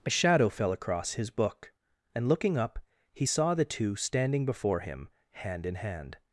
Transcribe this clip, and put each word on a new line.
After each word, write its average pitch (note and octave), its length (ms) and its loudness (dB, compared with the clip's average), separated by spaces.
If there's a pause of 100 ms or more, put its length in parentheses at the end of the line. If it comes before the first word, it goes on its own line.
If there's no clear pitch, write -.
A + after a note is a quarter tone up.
A - 40 -2
shadow D3+ 400 6
fell G2 220 0
across F2+ 420 -2
his A2 160 -2
book, - 440 -2 (420)
and A#2 120 0
looking E3 300 2
up A#2 220 -2 (340)
he - 120 -2
saw D#3+ 320 2
the D#3+ 100 2
two G2+ 300 -2
standing C3+ 500 0
before G#2 340 0
him C#2 300 -10 (220)
hand F2+ 340 -8
in F2+ 100 -2
hand. F2 420 -8 (160)